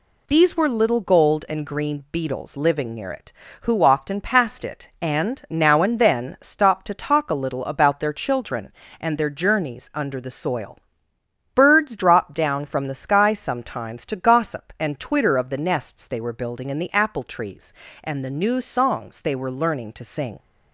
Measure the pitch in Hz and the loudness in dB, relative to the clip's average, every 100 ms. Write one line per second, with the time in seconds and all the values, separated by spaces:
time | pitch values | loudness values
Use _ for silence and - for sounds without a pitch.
0 | _ _ _ 302 349 - 311 226 220 233 | _ _ _ 4 4 4 0 2 2 0
1 | 190 180 151 156 - 151 147 147 151 147 | 4 4 6 2 -2 -8 -6 -4 -4 -6
2 | 139 170 160 107 - 143 156 151 120 113 | -6 -6 -4 -6 -8 0 0 0 -4 -6
3 | 95 76 - _ - - - 220 151 135 | -8 -10 -14 _ -20 -8 -2 4 4 4
4 | - 196 - 254 226 - 110 - - _ | 0 -4 2 2 2 -4 -8 -10 -20 _
5 | 165 147 190 269 - 160 156 151 196 233 | -2 0 -2 -6 -6 0 4 4 2 4
6 | 226 123 127 - - - 196 185 - - | 4 2 -4 -8 -6 2 2 2 -4 -10
7 | - 196 - 147 131 127 127 151 147 143 | 0 0 0 -4 -2 -4 -6 2 2 4
8 | 151 147 - 269 - 120 98 _ - - | -4 -4 -2 -2 -2 -6 -8 _ -20 -8
9 | 165 156 151 147 185 214 147 117 - 151 | -6 -2 -2 0 0 0 -2 -8 -8 -6
10 | 143 131 127 - 151 123 95 - _ _ | -6 -6 -8 -6 -4 -4 -6 -16 _ _
11 | _ _ _ _ _ - 277 311 294 220 | _ _ _ _ _ 4 6 6 4 0
12 | 180 170 - 151 151 139 143 147 135 135 | 6 6 4 -2 0 -2 -2 -4 -2 -6
13 | - 202 208 214 - 123 117 127 113 120 | 0 2 4 0 -4 -6 -8 -8 -8 -10
14 | - 196 233 233 220 - _ - 156 143 | -8 -2 4 4 2 -8 _ -6 -6 -4
15 | - 294 220 131 127 135 165 160 - - | -2 0 2 2 0 -4 -2 -2 -2 -6
16 | - 120 117 117 120 120 135 143 175 202 | -6 -4 -6 -6 -8 -6 -6 -6 -2 -2
17 | 214 147 - - 107 - - _ - - | -2 -4 -8 -8 -10 -10 -18 _ -20 -14
18 | - 143 131 139 208 254 - - 262 139 | -8 -6 -6 -2 -2 0 -2 0 0 -2
19 | 104 - - 131 131 131 165 147 110 - | -6 -6 -4 -2 -4 -2 -2 -2 -6 -8
20 | 120 - 127 95 _ _ _ | -4 -4 -4 -8 _ _ _